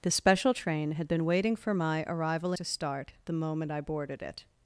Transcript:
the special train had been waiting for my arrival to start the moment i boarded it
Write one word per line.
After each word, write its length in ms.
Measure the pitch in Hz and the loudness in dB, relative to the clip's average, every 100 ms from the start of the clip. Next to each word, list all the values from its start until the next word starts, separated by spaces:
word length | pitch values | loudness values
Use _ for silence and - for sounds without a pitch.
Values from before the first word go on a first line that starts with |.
the 60 | 180 | 2
special 460 | - 196 190 262 | 4 6 6 4
train 380 | 247 - 156 151 | 2 -2 -2 -2
had 140 | 156 156 | -2 0
been 180 | 165 | 0
waiting 300 | 160 180 214 | 4 2 2
for 200 | 226 - | 0 0
my 280 | 196 160 156 - | 0 0 0 -2
arrival 460 | 165 160 160 175 | -2 -2 -2 -2
to 120 | 180 | -4
start 480 | 170 - 151 139 135 - - | -4 -4 -4 -4 -8 -12 -4
the 60 | |
moment 380 | 165 160 156 156 | -2 -2 -2 -2
i 100 | 151 | -4
boarded 420 | 143 151 139 139 | -4 -4 -4 -8
it 240 | 69 - - _ | -10 -10 -18 _